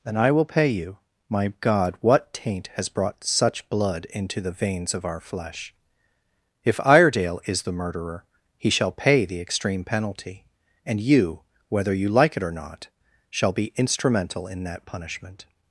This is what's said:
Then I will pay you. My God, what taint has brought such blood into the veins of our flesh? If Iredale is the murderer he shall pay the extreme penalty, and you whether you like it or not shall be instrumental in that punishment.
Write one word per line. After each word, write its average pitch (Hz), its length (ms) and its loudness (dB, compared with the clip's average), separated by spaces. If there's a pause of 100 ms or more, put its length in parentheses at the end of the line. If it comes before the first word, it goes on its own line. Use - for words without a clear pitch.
Then 110 140 -4
I 120 140 4
will 151 140 4
pay 151 220 2
you. 98 300 -4 (320)
My 101 320 0
God, 98 400 2
what 120 320 4
taint 95 420 -6
has 95 140 -6
brought - 340 -4
such - 460 -2
blood 98 400 -2
into 101 320 -6
the 92 100 -4
veins 90 420 -4
of 90 120 -6
our 82 140 -6
flesh? - 540 -12 (880)
If 117 220 0
Iredale 131 600 6
is 95 180 -4
the - 80 -4
murderer 85 540 -8 (320)
he - 120 0
shall 98 220 2
pay 135 340 2
the 87 160 -8
extreme 95 420 -4
penalty, 101 600 -6 (400)
and 110 140 -2
you 107 420 4 (280)
whether 101 260 0
you 98 140 0
like 131 280 4
it 98 60 -2
or 85 80 -2
not 78 380 -12 (400)
shall - 220 0
be 107 240 -4
instrumental 107 680 -2
in 92 200 -8
that 87 200 -10
punishment. 92 600 -12 (240)